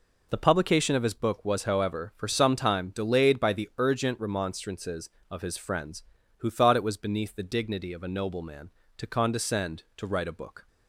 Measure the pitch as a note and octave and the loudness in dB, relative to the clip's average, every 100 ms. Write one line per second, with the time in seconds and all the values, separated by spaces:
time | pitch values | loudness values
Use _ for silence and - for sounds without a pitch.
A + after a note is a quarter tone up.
0 | _ _ _ - D#3+ E3+ F3+ D#3+ - C#3 | _ _ _ 2 4 4 4 2 2 2
1 | A#2 G2 A2+ G2+ G2+ G2+ - G2 F#2+ E2+ | 0 0 -2 -2 -2 -2 0 0 0 -4
2 | F2 _ G#2 - C3+ C3 B2+ G2 F#2 G#2+ | -10 _ -4 2 4 4 2 0 -4 -4
3 | G#2+ B2+ C#3 C3 A2 G#2 G#2 - C3 C3+ | 2 6 6 6 2 0 -4 0 0 2
4 | C3 B2 G#2 G2 F#2+ - - F2+ - E2 | 0 -2 -2 -2 -2 -4 -8 -8 -8 -8
5 | - _ _ F#2 F#2 - - F#2 D#2 - | -10 _ _ -8 -6 -8 -4 -4 -4 -14
6 | - _ _ _ A2+ - A#2+ A#2+ G#2 G#2 | -18 _ _ _ -6 4 4 6 0 -4
7 | G2+ G#2 G#2+ - F#2 A#2 A2 G2 F2+ E2+ | -2 -2 -4 -8 -4 -2 -2 -6 -6 -8
8 | F#2 F#2+ G2 F2+ E2 C#2+ E2 _ _ - | -4 -2 -2 -4 -8 -12 -16 _ _ -14
9 | - B2+ A#2 A#2 - G#2+ F2+ E2 _ - | -6 0 0 0 -2 -2 -2 -6 _ -12
10 | G2 F#2+ E2+ D#2+ B1+ - _ _ | -2 -2 -2 -8 -14 -16 _ _